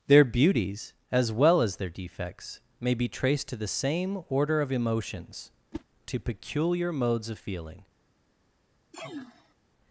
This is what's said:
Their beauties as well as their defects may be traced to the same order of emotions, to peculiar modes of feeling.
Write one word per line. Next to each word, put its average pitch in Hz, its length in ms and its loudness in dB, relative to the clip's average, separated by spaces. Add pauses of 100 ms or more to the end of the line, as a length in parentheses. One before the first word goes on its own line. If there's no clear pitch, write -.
Their 143 160 10
beauties 117 680 2 (180)
as 123 200 2
well 147 300 4
as 104 140 0
their 95 140 -4
defects - 680 -10 (200)
may 123 160 0
be 120 120 -2
traced 135 420 -2
to 127 60 -6
the 107 120 -6
same 180 640 -4
order 147 300 0
of 143 120 -2
emotions, 113 800 -4 (560)
to 120 120 -4
peculiar 175 720 -2
modes 120 380 0
of 107 80 -6
feeling. 85 480 -8 (2000)